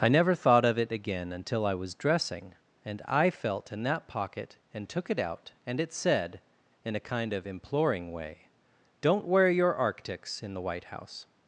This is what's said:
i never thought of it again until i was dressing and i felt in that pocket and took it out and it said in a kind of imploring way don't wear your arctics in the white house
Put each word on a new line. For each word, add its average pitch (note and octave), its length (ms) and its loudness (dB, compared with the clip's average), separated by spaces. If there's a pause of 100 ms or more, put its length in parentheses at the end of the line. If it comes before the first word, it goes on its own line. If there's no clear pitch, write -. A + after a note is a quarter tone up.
i A2+ 60 6
never E3+ 240 6
thought A#2+ 320 6
of A#2 140 4
it A2+ 120 -2
again G2+ 400 -4
until F#2+ 320 -4
i G2 120 0
was F#2 180 -6
dressing F#2+ 600 -2 (280)
and G#2 240 -8
i D3+ 220 2
felt G2+ 420 -4
in G#2+ 120 -6
that D3 240 -2
pocket G#2+ 500 -8 (160)
and G#2 160 -8
took - 220 -6
it F3+ 80 -2
out F2 320 -6 (120)
and B2 160 -4
it E3 140 -4
said F2+ 480 0 (420)
in A2 120 -4
a G#2+ 40 -2
kind A#2 340 -4
of G2 140 -6
imploring G2 680 -2
way D#2+ 340 -10 (540)
don't F3+ 260 2
wear F#3 240 6
your F3 240 2
arctics - 680 -4
in G2 140 -8
the F#2 60 -4
white F2+ 240 -4
house - 420 -14 (200)